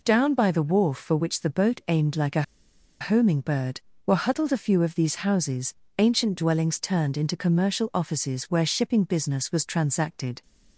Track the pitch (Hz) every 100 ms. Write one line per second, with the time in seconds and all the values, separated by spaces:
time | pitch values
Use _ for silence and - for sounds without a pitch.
0 | - 226 285 254 202 165 147 190 175 131
1 | - 156 165 - 160 - 208 247 - 165
2 | 151 151 143 156 143 _ _ _ _ _
3 | - 220 226 147 143 143 127 - - -
4 | - 190 - 269 311 269 - 185 170 165
5 | 160 - 196 196 147 127 127 - - -
6 | 220 233 226 180 165 160 165 - - 185
7 | 147 139 151 170 180 170 196 - 220 180
8 | 160 147 143 131 - 170 160 - 240 226
9 | 180 165 147 135 - 165 - 170 147 151
10 | 156 - 127 123 _ _ _